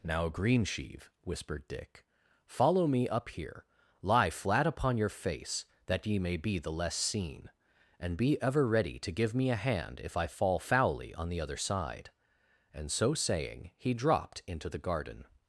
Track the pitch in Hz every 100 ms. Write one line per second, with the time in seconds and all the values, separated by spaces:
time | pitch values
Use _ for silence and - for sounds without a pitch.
0 | 82 82 82 78 104 127 98 - 67 -
1 | - _ - 85 - 76 - - - -
2 | _ _ _ _ _ - 135 185 165 127
3 | 123 113 - - 78 - _ _ _ _
4 | 90 120 92 - 98 110 151 - 131 120
5 | 104 - 95 71 - - - _ - 92
6 | 107 101 87 87 107 95 80 80 85 -
7 | - 107 85 62 - _ _ _ _ _
8 | 87 87 127 147 127 143 123 110 80 62
9 | - 85 113 120 131 113 120 98 58 60
10 | - 87 82 - 98 87 - 127 117 65
11 | 62 - 85 87 73 - - 98 73 57
12 | - _ _ _ _ _ _ 71 76 -
13 | 113 127 - 90 64 58 - _ 127 117
14 | 139 101 73 - - 82 87 85 90 82
15 | 58 55 - _